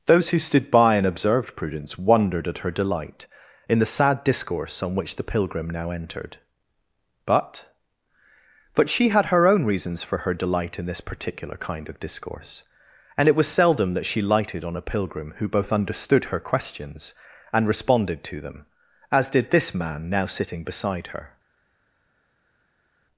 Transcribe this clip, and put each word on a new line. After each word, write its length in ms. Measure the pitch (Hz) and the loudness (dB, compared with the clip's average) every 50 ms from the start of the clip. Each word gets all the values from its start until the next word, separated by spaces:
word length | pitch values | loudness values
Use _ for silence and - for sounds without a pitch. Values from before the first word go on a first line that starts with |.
| _ | _
Those 220 | - 160 180 165 - | 6 6 6 6 2
who 100 | - 160 | 0 0
stood 320 | - - - 139 113 - | 0 2 0 0 2 4
by 240 | - 117 117 117 107 | 4 6 6 6 4
and 100 | 104 95 | 4 2
observed 500 | 95 85 - - 104 113 131 127 - - | 0 0 0 0 2 2 0 -2 -6 -10
Prudence 420 | - 87 78 71 76 73 - - | -8 -8 -6 -6 -8 -8 -10 -10
wondered 500 | - 92 101 117 113 107 95 85 85 78 | -4 4 4 6 6 6 2 0 -2 -4
at 120 | 90 82 - | -4 -8 -4
her 120 | - 90 | -6 -4
delight 560 | 87 - 98 98 95 82 76 - - _ - _ - - - - _ _ _ - | -2 -2 -2 -2 -2 -4 -6 -10 -14 _ -20 _ -20 -20 -20 -20 _ _ _ 0
in 100 | 117 117 | 2 2
the 60 | 110 | 4
sad 380 | - - - 147 139 135 127 - | 4 4 4 4 4 2 2 0
discourse 580 | 135 127 - - - 87 80 76 - - - | 2 2 2 0 -2 -6 -6 -4 -6 -6 -6
on 140 | 98 90 92 | -4 -2 -4
which 200 | 95 85 - - | -4 -4 -4 -6
the 80 | - - | -6 -8
pilgrim 460 | - - 113 98 87 - 85 80 82 | -4 -2 -2 -2 -2 -4 -6 -6 -6
now 220 | 85 82 85 85 | -6 -6 -6 -6
entered. 460 | 87 85 82 82 - - - - - - _ _ _ _ _ _ _ _ _ _ _ _ _ _ _ _ _ | -6 -8 -10 -10 -10 -12 -12 -12 -16 -20 _ _ _ _ _ _ _ _ _ _ _ _ _ _ _ _ _
But 440 | - 104 139 - - - - - _ _ _ _ _ _ _ _ _ _ _ _ _ _ _ _ _ _ _ _ _ _ | 2 2 2 2 -2 -14 -14 -14 _ _ _ _ _ _ _ _ _ _ _ _ _ _ _ _ _ _ _ _ _ _
But 160 | - 156 - | 0 2 2
she 200 | - - 240 233 | 2 2 2 4
had 180 | 202 214 190 | 4 2 2
her 180 | - 185 175 170 | 4 2 4 4
own 180 | 185 208 196 139 | 4 4 4 2
reasons 380 | 107 101 90 - 87 85 85 | 0 0 0 -2 -2 -2 -4
for 180 | - - - 87 | -4 -4 -6 -4
her 140 | - 95 90 | -2 -4 -4
delight 460 | 85 92 90 90 87 87 87 - - | -2 -2 -2 -2 -2 -2 -4 -8 -8
in 80 | 87 | -6
this 140 | 87 87 - | -6 -6 -6
particular 540 | - - - - - 92 - - - 76 - | -6 -8 -8 -6 -6 -8 -6 -8 -12 -12 -10
kind 300 | - - - 85 78 76 | -10 -8 -8 -8 -8 -10
of 120 | - 76 _ | -12 -12 _
discourse, 640 | - 95 - - - - 78 78 - - - - - _ _ _ _ _ _ _ _ _ _ | -6 -6 -6 -6 -6 -10 -12 -10 -10 -10 -10 -10 -12 _ _ _ _ _ _ _ _ _ _
and 140 | - 143 156 | 2 4 4
it 60 | 147 | 4
was 120 | 156 151 | 4 4
seldom 460 | - - - 175 175 156 117 101 90 90 | 4 4 4 4 4 4 2 0 0 0
that 120 | 87 - | -2 -2
she 180 | - - 113 101 | -2 -2 0 2
lighted 420 | 101 107 110 104 - - 85 82 | 2 2 2 2 -2 -6 -8 -8
on 100 | 85 85 | -6 -8
a 60 | 87 | -6
pilgrim 540 | - - - 107 95 85 - - 76 78 - | -6 -4 -4 -4 -4 -4 -8 -10 -10 -10 -8
who 100 | - 110 | -6 -6
both 240 | 95 - 104 98 - | 0 0 -2 0 2
understood 540 | 110 104 101 87 - - - - 139 127 - | 0 0 0 -2 -2 -4 2 4 2 2 2
her 140 | - - 85 | 0 -6 -6
questions 720 | - - - 131 - - - - 73 71 73 76 - - - _ - - - - _ _ - | -2 -2 -2 -2 -2 -6 -8 -10 -12 -12 -8 -6 -8 -8 -8 _ -20 -20 -20 -20 _ _ 0
and 140 | 113 113 | 2 2
responded 560 | 104 107 - - - 127 117 101 87 85 76 - | 4 2 2 4 4 4 4 4 -2 -4 -6 -8
to 180 | - - 76 | -10 -10 -8
them 240 | 73 69 65 71 73 _ _ _ _ _ _ _ _ _ 135 | -10 -12 -14 -14 -20 _ _ _ _ _ _ _ _ _ 2
as 140 | 135 127 | 2 2
did 240 | - - 131 120 - | 2 0 0 2 4
this 240 | - 165 - - - | 2 2 2 2 0
man 340 | 90 85 80 76 76 80 85 | -2 -6 -6 -6 -8 -6 -2
now 160 | 95 98 95 | -2 -2 0
sitting 380 | 92 - - 101 - - 85 80 | 0 0 0 -2 -2 -6 -10 -6
beside 440 | - - - - 101 95 87 - | -2 0 0 0 0 -4 -4 -8
her. 260 | - - - 76 - _ _ _ _ _ _ _ _ _ _ _ _ _ _ _ _ _ _ _ _ _ _ _ _ _ _ _ _ _ _ _ _ _ _ _ _ _ | -10 -12 -14 -14 -14 _ _ _ _ _ _ _ _ _ _ _ _ _ _ _ _ _ _ _ _ _ _ _ _ _ _ _ _ _ _ _ _ _ _ _ _ _